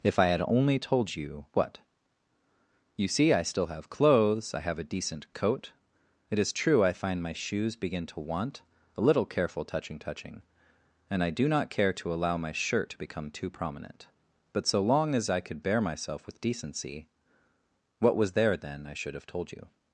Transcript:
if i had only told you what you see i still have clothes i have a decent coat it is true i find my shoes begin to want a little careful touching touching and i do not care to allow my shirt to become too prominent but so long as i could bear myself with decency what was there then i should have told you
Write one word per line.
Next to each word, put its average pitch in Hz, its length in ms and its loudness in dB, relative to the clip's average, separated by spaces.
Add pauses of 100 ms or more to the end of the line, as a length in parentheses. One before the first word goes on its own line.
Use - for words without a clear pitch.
if 101 140 4
i 92 100 6
had 87 200 2
only 135 320 2
told 127 360 0
you 73 380 -8
what - 260 0 (1160)
you 98 120 0
see 151 260 4
i 87 100 2
still 90 240 -2
have 80 240 -12
clothes 113 640 4
i - 40 -2
have 80 200 -2
a 82 40 -6
decent 82 500 -6
coat 120 400 -2 (580)
it 104 80 2
is 101 120 0
true 139 320 4
i 92 80 6
find 90 300 -4
my 82 120 -4
shoes 107 420 -4
begin 87 320 -4
to - 120 -12
want 85 440 -4 (340)
a - 40 -2
little 131 240 4
careful 87 380 -2
touching 80 360 -6
touching - 420 -10 (680)
and 92 140 0
i 85 60 2
do 120 180 0
not 151 220 0
care 98 240 2
to 87 200 -4
allow 85 240 0
my 80 140 -4
shirt - 400 -2
to - 80 -16
become 78 320 -10
too 92 200 -8
prominent - 580 -10 (460)
but 104 120 -2
so 101 160 2
long 143 340 2
as 110 140 0
i 90 120 0
could 78 200 -10
bear 107 200 2
myself 78 440 -6
with - 160 -16
decency 76 680 -6 (880)
what 117 160 6
was 101 180 2
there 110 220 4
then 73 320 -10
i 73 60 -12
should 73 220 -8
have 71 100 -12
told 87 260 -6
you - 160 -14 (260)